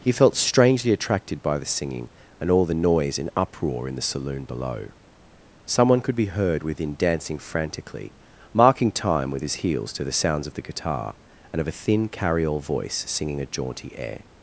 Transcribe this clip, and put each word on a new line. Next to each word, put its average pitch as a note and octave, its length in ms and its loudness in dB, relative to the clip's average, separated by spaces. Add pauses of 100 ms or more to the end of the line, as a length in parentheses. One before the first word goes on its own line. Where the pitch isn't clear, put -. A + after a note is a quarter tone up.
He B2+ 100 2
felt B2 240 6
strangely B2 560 4
attracted F#2 520 -2
by D2 160 0
the C2+ 60 -10
singing B1+ 440 -6 (300)
and D#2+ 100 -2
all F#2 160 6
the E2 100 -2
noise E2 460 2
and C#2 160 -6
uproar C2+ 520 -2
in C2 100 -6
the B1+ 40 -6
saloon C#2 440 -6
below... B1 460 -8 (760)
someone B2+ 360 4
could B2+ 140 -4
be G2 220 -2
heard F2 260 0
within D2+ 320 -4
dancing D#2+ 420 0
frantically, - 760 -6 (400)
marking A#2+ 400 6
time D2 360 0
with C#2 120 -4
his D2+ 140 -6
heels C2 360 -2
to - 140 -6
the - 80 -4
sounds D2+ 340 0
of C#2+ 60 -10
the - 80 -8
guitar A#1+ 560 -6 (340)
and D#2+ 80 -2
of D2+ 80 -2
a - 140 -8
thin A2 260 2
carryall E2 560 0
voice C2 460 -4
singing D2 320 -4
a C#2 40 -4
jaunty - 520 -8
air. A1 260 -10 (200)